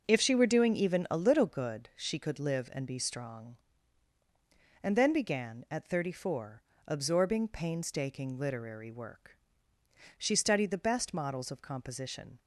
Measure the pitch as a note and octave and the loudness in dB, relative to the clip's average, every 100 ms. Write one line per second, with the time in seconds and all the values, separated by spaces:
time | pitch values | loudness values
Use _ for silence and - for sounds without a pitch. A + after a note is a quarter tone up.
0 | - A3 - B3+ A#3+ A#3 A#3 G#3+ F#3+ F3 | 4 4 6 4 6 6 4 4 2 2
1 | F3 D#3+ F#3+ D#4 G3 - B2 A2 A#2+ - | 0 2 6 6 4 0 -6 -6 -14 -10
2 | - D#3 D#3 C#3+ C#3+ C3 B2 C3+ B2+ B2+ | -8 -6 -6 -4 -2 -2 -4 -8 -6 -4
3 | - B2 A#2 A2+ A#2 A#2+ _ _ _ _ | -6 -6 -12 -14 -16 -20 _ _ _ _
4 | _ _ _ _ _ _ _ _ F#3+ G3+ | _ _ _ _ _ _ _ _ 0 4
5 | C#4 D#4+ A3 C3+ A#2 A#2 - D#3 - F3 | 6 4 0 -4 -6 -12 -8 -8 -2 -2
6 | F3 - F#3+ C#3 G#2+ A2 _ _ - D3 | -2 -4 -4 -4 -6 -16 _ _ -6 -4
7 | C#3 E3+ F#3 A3 A3+ - E3 E3 E3+ - | 2 2 4 2 -2 -4 -4 -4 -4 -4
8 | C#3 - C3+ B2+ C#3 B2 A2+ A2 A2+ A#2+ | -4 -4 -8 -4 -4 -4 -8 -12 -12 -12
9 | A2+ - - _ _ _ _ _ _ _ | -12 -14 -20 _ _ _ _ _ _ _
10 | - _ - G#3+ - G#3 G#3 F#3 A3 A#3+ | -20 _ 0 2 4 4 4 0 0 0
11 | - F3 C#3+ C3 B2+ C#3 - C3 C3+ B2 | -2 -4 -4 -4 -6 -10 -8 -8 -8 -8
12 | C3 - G2 A2+ | -8 -10 -14 -18